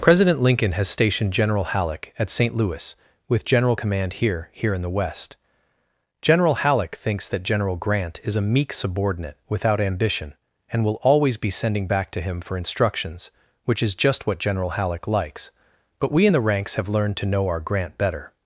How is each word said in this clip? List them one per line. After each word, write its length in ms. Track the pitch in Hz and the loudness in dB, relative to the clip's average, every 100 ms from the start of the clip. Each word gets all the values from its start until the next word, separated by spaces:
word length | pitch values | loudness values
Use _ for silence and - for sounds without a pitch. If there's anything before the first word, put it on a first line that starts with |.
President 400 | - 175 185 151 | 6 6 4 4
Lincoln 300 | 123 120 104 | 2 2 0
has 180 | 87 101 | 0 0
stationed 420 | - 110 - 104 | 2 2 2 0
General 340 | 92 107 104 | 2 2 0
Halleck 460 | 92 98 85 78 - - | 0 -2 -2 -4 -12 -6
at 140 | 107 | -2
Saint 240 | - 120 | 2 2
Louis 400 | 113 104 73 - - _ _ _ | 2 -2 -2 -8 -10 _ _ _
with 160 | 117 | -2
general 300 | - 120 123 | 2 2 4
command 400 | 117 107 98 95 | 0 0 0 -2
here 340 | - 117 85 85 | 0 -2 -2 -8
here 200 | - 113 | -4 -2
in 80 | 92 | -2
the 80 | 90 | -2
West. 460 | 95 87 - - - _ _ _ _ _ _ _ _ | -2 -2 -4 -10 -12 _ _ _ _ _ _ _ _
General 340 | - 165 175 | 2 4 4
Halleck 400 | 131 147 131 87 | 2 2 2 0
thinks 320 | - - 101 - | -4 -4 -4 -4
that 160 | 95 | -4
General 320 | 92 107 98 | -2 0 0
Grant 460 | 90 104 104 87 - | -2 -2 -2 -2 -6
is 140 | 107 104 | -2 0
a 140 | 101 | 2
meek 200 | 127 147 | 2 2
subordinate 640 | - 98 92 101 87 78 - _ | -2 -2 -2 -2 -2 -8 -12 _
without 320 | 107 110 104 | -2 0 2
ambition, 540 | 98 92 110 - 76 - _ _ _ | 0 0 -2 -2 -8 -14 _ _ _
and 140 | 117 | 0
will 160 | 107 110 | 0 2
always 340 | 127 147 143 113 | 2 4 4 0
be 140 | 107 | -2
sending 380 | - 113 104 90 | 0 0 -2 0
back 240 | 98 92 | -2 -2
to 80 | 90 | -6
him 180 | 90 87 | -4 -6
for 180 | - 92 | -6 -6
instructions, 760 | 87 - 117 - - 87 - _ _ _ | -4 0 0 0 -8 -8 -12 _ _ _
which 180 | - 117 | -2 0
is 100 | 107 | 0
just 320 | - 139 131 | 2 2 2
what 140 | - 92 | -2 -2
General 320 | 104 95 90 | -2 -2 -2
Halleck 380 | 95 95 87 - | -2 -2 -4 -2
likes, 420 | 107 78 - - _ _ _ _ _ | -2 -2 -8 -10 _ _ _ _ _
but 140 | 135 | 0
we 140 | 151 | 4
in 60 | 208 | 4
the 100 | 160 | 4
ranks 340 | 110 101 101 | 2 0 0
have 140 | - 98 | -4 0
learned 280 | 107 104 101 | 0 0 -2
to 160 | 101 | 0
know 140 | 98 95 | 0 0
our 140 | 82 | -2
Grant 360 | 80 101 85 - | -2 -4 -4 -2
better." 360 | 98 78 - _ | -2 -2 -14 _